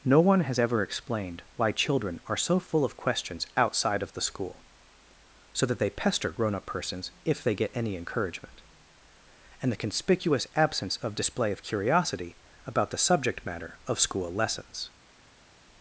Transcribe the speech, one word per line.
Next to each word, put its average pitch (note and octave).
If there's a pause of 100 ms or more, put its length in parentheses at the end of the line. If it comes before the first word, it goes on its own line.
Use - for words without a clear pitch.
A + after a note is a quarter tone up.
No C3
one F#3+
has B2+
ever A#2
explained F#2+ (140)
why A2
children G#2+
are G#2+
so F3+
full D#3
of -
questions - (120)
outside G#2+
of -
the -
school - (880)
(so -
that A#2+
they G2+
pester -
grown G#2
up F#2
persons - (140)
if -
they A2+
get G#2
any A2
encouragement), - (1000)
and B2+
the -
conspicuous D3
absence D3+
of G#2+
display A2
of F#2+
curiosity G#2+ (280)
about -
the F2
subject C3
matter E2+ (100)
of A#2+
school F2
lessons. - (880)